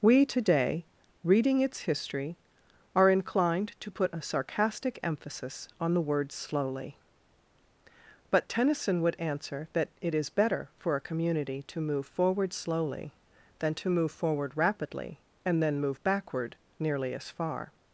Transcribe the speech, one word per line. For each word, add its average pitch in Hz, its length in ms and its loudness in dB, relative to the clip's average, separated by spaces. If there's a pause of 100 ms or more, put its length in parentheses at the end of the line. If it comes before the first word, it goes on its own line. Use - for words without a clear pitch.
We 254 220 8
today, 160 600 2 (360)
reading 233 380 4
its 262 200 -2
history, 143 580 -4 (560)
are 190 160 8
inclined 190 720 0
to 196 100 -10
put - 240 -2
a 165 60 -6
sarcastic - 840 -2
emphasis - 640 -8 (120)
on 165 140 0
the 175 80 2
word 143 300 -2
"slowly"; 135 680 -6 (1300)
but - 180 2
Tennyson 226 540 0
would 165 160 0
answer 147 540 -6
that 160 160 0 (100)
it 160 160 -2
is 151 140 -2
better 202 480 0
for 156 180 0
a 139 60 -2
community 156 600 -2
to - 180 -8
move 147 240 -2
forward 185 480 0
slowly 160 580 -4 (480)
than 156 140 0
to - 160 -4
move 165 220 2
forward 143 440 -2
rapidly 160 640 -2 (240)
and 170 180 2
then 147 200 0
move 139 200 -2
backward 190 540 -2 (220)
nearly 139 360 -2
as - 160 -10
far. 156 440 -6 (200)